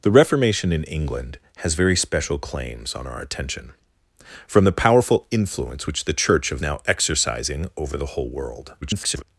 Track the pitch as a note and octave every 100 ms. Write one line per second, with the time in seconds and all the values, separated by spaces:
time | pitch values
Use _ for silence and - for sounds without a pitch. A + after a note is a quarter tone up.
0 | G#2 A#2 - D3 A#2+ G2+ F2+ D#2+ D2+ D#2
1 | C#2+ A#1+ B1 - _ - F2 D2+ F#2 F2+
2 | - D#2 - E2+ - D2 B1 A1+ A1 -
3 | B1+ A#1+ - - C2+ - - _ _ _
4 | _ _ - - - G#2 F#2+ - A2+ B2
5 | A#2 A#2 _ A2+ G2+ - - C#2 - -
6 | - - - D#2+ - B1+ D2 D2 - G2+
7 | - D2 - A#1 A1+ C#2+ F#2 - C#2+ C#2+
8 | C#2 - B1 C2 C2 A1+ C2+ - D2 G2
9 | - - -